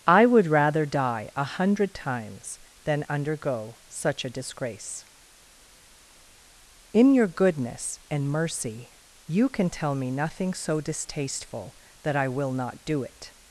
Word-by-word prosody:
I 180 Hz, +7 st, +10 dB
would 235 Hz, -6 st, +7 dB
rather 155 Hz, 0 st, +4 dB
die 125 Hz, -7 st, -1 dB
a 140 Hz, -, 0 dB
hundred 195 Hz, +6 st, +1 dB
times 110 Hz, -7 st, -7 dB, 0.3 s
than 150 Hz, -1 st, 0 dB
undergo 145 Hz, -6 st, -4 dB
such 150 Hz, -4 st, -3 dB
a 130 Hz, -, -6 dB
disgrace. 130 Hz, -3 st, -8 dB, 1.9 s
In 250 Hz, +6 st, +8 dB
your 240 Hz, -4 st, +6 dB
goodness 165 Hz, -9 st, 0 dB
and 145 Hz, -2 st, -2 dB
mercy 140 Hz, -6 st, -3 dB, 0.4 s
you 205 Hz, +11 st, +3 dB
can 215 Hz, -10 st, 0 dB
tell 150 Hz, -3 st, -3 dB
me 130 Hz, -2 st, -3 dB
nothing 155 Hz, +7 st, -3 dB
so 155 Hz, -2 st, -2 dB
distasteful 150 Hz, -2 st, -6 dB, 0.3 s
that 150 Hz, -2 st, 0 dB
I 135 Hz, -1 st, +2 dB
will 135 Hz, +1 st, -2 dB
not 125 Hz, -2 st, -6 dB
do 150 Hz, -4 st, -2 dB
it." -, -, -14 dB
145 Hz, 135 wpm, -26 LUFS, 130-165 Hz, 1.9 s, I